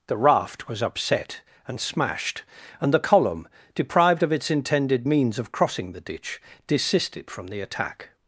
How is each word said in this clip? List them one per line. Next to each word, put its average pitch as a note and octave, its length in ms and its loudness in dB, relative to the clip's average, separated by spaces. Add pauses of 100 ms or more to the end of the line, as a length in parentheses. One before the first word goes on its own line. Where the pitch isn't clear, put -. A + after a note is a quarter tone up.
The A#2 100 -2
raft A2+ 500 4
was A2 160 -6
upset - 580 -2 (260)
and B2 120 -8
smashed, - 640 -6 (360)
and C#3+ 140 2
the D#3 60 4
column, G2+ 480 2 (280)
deprived F3 480 4
of D#3 80 0
its D#3+ 200 -2
intended C#3 560 0
means C3 340 2
of A2+ 120 -8
crossing F#2+ 420 -2
the F2+ 80 -14
ditch, - 400 -12 (260)
desisted - 640 -2
from F2+ 180 -12
the G2+ 140 -10
attack. - 480 -8 (180)